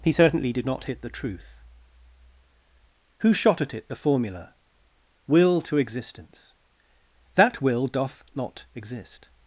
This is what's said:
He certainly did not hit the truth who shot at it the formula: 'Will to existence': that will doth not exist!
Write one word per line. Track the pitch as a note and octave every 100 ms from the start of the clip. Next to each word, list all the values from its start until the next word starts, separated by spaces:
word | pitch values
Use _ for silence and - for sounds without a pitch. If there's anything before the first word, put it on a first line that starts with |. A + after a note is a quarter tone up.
He | E3
certainly | D#3 E3 E3 C3
did | A#2+ B2
not | C3
hit | - A#2+
the | A#2+
truth | - B2 F2+ - - - - _ _ - _ - _ _ _ _ _ _ _ _ _
who | A3
shot | G#3+ A3+ E3+
at | D3
it | A2 -
the | -
formula: | D3 C#3 A2 F2+ E2 _ _ _ _ _ _ _ -
'Will | D#3+ F3+ F3
to | - D3
existence': | A#2 A#2 - - E2 - - _ _ _ _ _ _ _ _
that | - A#3 -
will | C3+ A#2+ C3
doth | B2+ C3 - _ C#3+
not | B2 - - -
exist! | G#2 B2 F2+ - - _